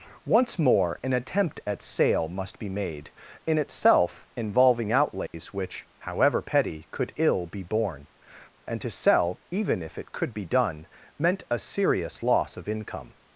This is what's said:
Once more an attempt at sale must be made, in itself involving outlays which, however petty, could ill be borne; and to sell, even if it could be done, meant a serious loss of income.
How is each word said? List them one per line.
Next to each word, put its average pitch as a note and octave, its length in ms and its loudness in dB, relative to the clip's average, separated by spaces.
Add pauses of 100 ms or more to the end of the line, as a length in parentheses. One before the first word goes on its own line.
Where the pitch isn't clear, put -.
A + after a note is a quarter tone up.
(240)
Once A3+ 320 2
more G#2 460 4
an C3 100 0
attempt D#3 540 -2
at G#2 120 -4
sale G2+ 480 2
must F#2+ 320 -6
be G#2 120 -6
made, F2+ 420 -6 (340)
in D#3 120 2
itself C#3+ 760 2
involving A#2 600 2
outlays F#2+ 580 -2
which, - 460 -6
however G#2 440 2
petty, F#2 480 -2
could - 280 -4
ill A#2 280 0
be F#2+ 180 -8
borne; F2 440 -4 (580)
and A#2 160 -4
to A#2 100 -4
sell, F#2 480 2 (120)
even D#3 320 0
if - 160 -8
it - 140 -10
could C3+ 200 -4
be G#2 120 -6
done, F2+ 420 0 (320)
meant F3+ 320 0
a A#2+ 80 2
serious A#2 640 -2
loss A2 380 0
of F2+ 100 -6
income. F#2 460 -6 (220)